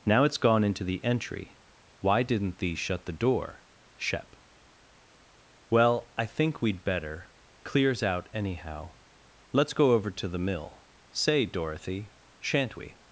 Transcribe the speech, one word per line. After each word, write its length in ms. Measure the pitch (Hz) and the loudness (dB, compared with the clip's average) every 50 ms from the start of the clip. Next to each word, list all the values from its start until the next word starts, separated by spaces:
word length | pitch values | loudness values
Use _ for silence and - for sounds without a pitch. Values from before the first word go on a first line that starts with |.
| _ | _
"Now 180 | 104 107 120 139 | 4 6 6 6
it's 140 | 151 - | 4 2
gone 260 | - - 117 113 110 104 | 2 4 4 6 6 4
into 200 | 101 95 - 92 | 2 0 0 -2
the 200 | 90 92 - - | -4 -4 -2 0
entry. 540 | 120 123 120 - - 87 90 90 - - - - - - - - - - - | -2 -2 -2 -4 -6 -8 -10 -10 -12 -18 -20 -20 -20 -20 -20 -20 -20 -14 -2
Why 240 | - 98 101 117 127 | 2 2 4 4 2
didn't 340 | 120 123 104 101 95 87 | 2 0 0 0 -2 -4
thee 180 | - 98 90 82 | -2 -4 -4 -2
shut 300 | - - - 92 87 - | -4 -4 -4 -4 -4 -4
the 60 | - | -8
door, 520 | 82 80 117 127 127 90 - - - - - - - - - - - | -4 0 0 2 2 0 -2 -6 -12 -16 -20 -20 -20 -20 -20 -20 -14
Shep?" 400 | - - - - - - - - - - - - - - - - - - - - - - - - - - - - - - - - - - - | -8 -6 -4 -4 -6 -8 -12 -20 -20 -20 -20 -20 -20 -20 -20 -20 -20 -20 -20 -20 -20 -20 -20 -20 -20 -20 -20 -20 -20 -20 -20 -20 -20 -2 2
"Well, 420 | 113 113 117 120 120 117 117 - - | 4 6 6 4 4 0 -4 -8 -6
I 80 | - 117 | -6 -6
think 360 | 110 - - 156 160 151 - | -4 -2 -2 -2 -2 0 0
we'd 220 | 127 110 95 87 - | 0 0 0 0 -2
better 460 | 98 92 87 78 76 78 85 - - - - - - - - - | -2 -2 -2 -4 -6 -10 -12 -14 -18 -20 -20 -20 -20 -20 -18 -18
clears 380 | - - 139 135 135 127 - | -2 0 2 2 2 2 0
out, 260 | 113 98 90 90 - - | 0 0 0 -2 -4 -6
anyhow. 600 | - 110 101 98 90 82 82 80 76 76 80 82 - - - - - - - - - - - - | -6 -4 -4 -4 -6 -8 -10 -10 -10 -10 -12 -14 -18 -20 -20 -20 -20 -20 -20 -20 -20 -20 -14 -2
Let's 220 | - 135 147 - - | 0 0 0 0 2
go 180 | - 151 131 | 4 4 6
over 180 | 120 113 98 104 | 6 4 2 -2
to 180 | 95 - - 90 | -6 -6 -6 -4
the 100 | 87 87 | -4 -2
mill. 460 | 90 98 95 80 76 - - - - - - - _ - | -2 -2 -2 -4 -6 -12 -16 -20 -20 -20 -20 -20 _ -12
Say, 340 | - - - - 151 147 117 | -6 -2 0 2 2 2 0
Dorothy, 680 | 92 - 92 82 80 78 80 - - 92 98 107 104 - - - - - - | 0 -2 -4 -4 -4 -6 -8 -8 -8 -8 -8 -8 -12 -18 -20 -20 -20 -20 -12
shan't 400 | - - - 143 135 113 - | -6 -2 -2 -2 -2 -2 -6
we?" 220 | - - - - - - - | -12 -14 -16 -18 -20 -20 -20